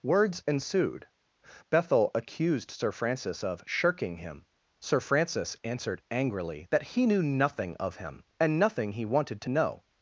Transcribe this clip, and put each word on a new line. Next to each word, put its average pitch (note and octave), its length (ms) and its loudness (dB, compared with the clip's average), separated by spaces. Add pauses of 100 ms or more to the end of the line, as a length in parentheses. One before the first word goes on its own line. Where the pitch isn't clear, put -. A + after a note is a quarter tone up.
Words F#3 440 2
ensued. C#3+ 600 0 (600)
Bethel C#3 460 4
accused D#3 560 -2
Sir A2+ 200 -2
Francis A#2 520 -4
of F2+ 220 -4
"shirking" D#3 500 0
him. E2 300 -12 (340)
Sir - 200 0
Francis C#3 600 -2
answered A#2 480 -6
angrily F#2+ 600 -2
that D3 120 2
he B3 240 0
knew G#3 160 4
nothing C3+ 540 0
of F#2 200 -4
him, D2 280 -12 (160)
and D#3 180 4
nothing C3 360 2
he A#2 100 -4
wanted C3+ 380 -2
to B2 80 -4
know. B2 340 0 (200)